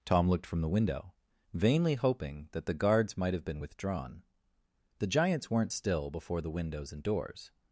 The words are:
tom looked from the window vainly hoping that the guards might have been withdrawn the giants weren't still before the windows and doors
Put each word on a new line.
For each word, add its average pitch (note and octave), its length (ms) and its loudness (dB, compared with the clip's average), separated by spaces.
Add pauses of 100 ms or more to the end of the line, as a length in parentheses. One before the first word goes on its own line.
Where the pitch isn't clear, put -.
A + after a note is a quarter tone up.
tom F2+ 240 6
looked F2+ 160 2
from E2+ 160 -2
the D#2+ 80 0
window F2 440 -2 (400)
vainly C#3+ 420 4
hoping D#2 560 -2
that E2 140 -6
the F#2 80 -2
guards G#2 440 2
might F#2 160 0
have E2 120 -4
been D2+ 160 -4
withdrawn D2 640 -6 (760)
the G#2 80 -2
giants D#3 420 0
weren't A2+ 240 0
still D2+ 380 0
before E2 320 -4
the D#2+ 80 -4
windows D#2 420 -4
and D2+ 120 -12
doors - 480 -4 (200)